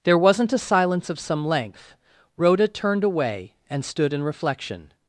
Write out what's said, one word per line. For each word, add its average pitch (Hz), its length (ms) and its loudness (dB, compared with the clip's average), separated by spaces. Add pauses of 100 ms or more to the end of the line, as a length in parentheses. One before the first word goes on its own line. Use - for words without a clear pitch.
There 175 140 4
wasn't 202 360 4
a 262 40 0
silence 180 520 0
of 151 100 -6
some 151 260 -4
length. 135 480 -4 (420)
Rhoda 180 320 4
turned 202 360 -2
away, 123 500 -2 (140)
and 143 160 -4
stood 147 300 -2
in 143 80 -4
reflection. 135 720 -6 (160)